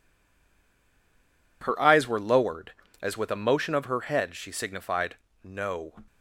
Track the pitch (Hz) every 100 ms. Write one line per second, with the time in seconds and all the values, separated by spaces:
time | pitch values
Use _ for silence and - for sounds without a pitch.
0 | _ _ _ _ _ _ _ _ _ _
1 | _ _ _ _ _ _ - - 147 156
2 | 123 110 101 127 107 80 - - _ _
3 | - 104 107 101 107 147 - 147 127 123
4 | - 147 90 90 - 92 107 95 - 90
5 | 87 - _ _ 92 98 101 87 80 -
6 | - _